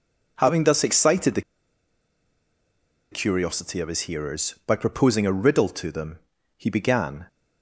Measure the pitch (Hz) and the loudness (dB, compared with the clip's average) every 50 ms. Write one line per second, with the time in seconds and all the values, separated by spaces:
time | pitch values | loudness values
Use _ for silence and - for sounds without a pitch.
0 | _ _ _ _ _ _ _ - 135 131 165 165 156 156 147 - - 120 - - | _ _ _ _ _ _ _ 2 2 2 4 4 4 2 2 2 0 0 0 2
1 | - 156 170 190 - 131 104 107 - _ _ _ _ _ _ _ _ _ _ _ | 4 4 2 4 0 0 0 0 -6 _ _ _ _ _ _ _ _ _ _ _
2 | _ _ _ _ _ _ _ _ _ _ _ _ _ _ _ _ _ _ _ _ | _ _ _ _ _ _ _ _ _ _ _ _ _ _ _ _ _ _ _ _
3 | _ _ - - - 107 95 92 90 82 - - - - - 90 82 78 85 - | _ _ -12 -4 -2 -2 0 0 -2 -2 -4 -8 -10 -8 -6 -6 -6 -4 -6 -8
4 | - - 82 76 76 71 69 78 - - - _ _ - 110 - - 113 - - | -6 -6 -6 -6 -6 -6 -6 -6 -6 -8 -8 _ _ -2 -2 0 0 -4 0 4
5 | 135 127 107 110 101 98 95 95 101 139 147 156 113 - - - - 82 71 80 | 2 4 4 2 0 0 0 2 2 4 4 4 0 0 -2 -8 -10 -8 -6 -6
6 | 78 78 78 - _ _ _ _ _ _ _ _ - 113 98 110 92 127 127 120 | -8 -8 -12 -16 _ _ _ _ _ _ _ _ -4 -2 -2 0 0 2 0 0
7 | 85 67 71 73 87 _ _ _ _ _ _ _ | 0 -4 -8 -12 -16 _ _ _ _ _ _ _